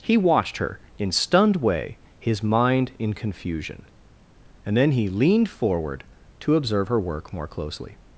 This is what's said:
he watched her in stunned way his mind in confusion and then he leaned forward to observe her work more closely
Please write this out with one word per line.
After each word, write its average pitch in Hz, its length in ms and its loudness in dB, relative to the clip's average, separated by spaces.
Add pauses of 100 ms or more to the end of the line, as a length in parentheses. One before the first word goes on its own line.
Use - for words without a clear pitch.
he 226 140 2
watched 165 400 2
her - 240 -4 (160)
in 98 140 -2
stunned 196 460 2
way 92 420 -2 (200)
his 110 240 -2
mind 123 560 2
in 107 140 -2
confusion 90 720 -8 (800)
and 104 120 0
then 143 140 4
he 117 180 0
leaned 175 400 2
forward 82 540 -4 (380)
to 147 140 2
observe 110 340 0
her 120 120 0
work 82 340 -6
more 78 140 -8
closely - 500 -10 (200)